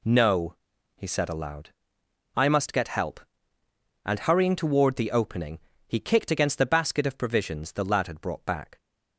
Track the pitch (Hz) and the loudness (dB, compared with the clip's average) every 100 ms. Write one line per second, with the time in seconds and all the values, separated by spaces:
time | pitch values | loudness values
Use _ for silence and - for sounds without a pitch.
0 | 113 123 113 92 82 _ _ _ _ _ | 4 4 4 2 -2 _ _ _ _ _
1 | 95 - 87 80 76 73 - _ _ _ | -6 -4 -2 -4 -8 -10 -16 _ _ _
2 | _ _ _ - 139 151 - 131 117 - | _ _ _ -2 2 2 0 -4 -2 -4
3 | 80 - _ _ _ _ _ _ _ _ | -4 -8 _ _ _ _ _ _ _ _
4 | - 107 - 180 185 185 156 139 139 127 | -6 -2 2 2 2 0 0 4 2 2
5 | 110 120 110 87 76 80 _ _ _ 117 | 0 0 -2 -6 -8 -10 _ _ _ -6
6 | - 226 - 156 147 - 127 160 156 - | 2 2 2 0 0 2 2 2 0 -2
7 | 139 - 117 117 - 78 80 - 95 104 | -2 -4 0 0 0 -8 -6 -4 0 0
8 | 90 80 92 82 - 82 - - _ _ | 0 -6 -6 -6 -4 -6 -8 -20 _ _
9 | _ | _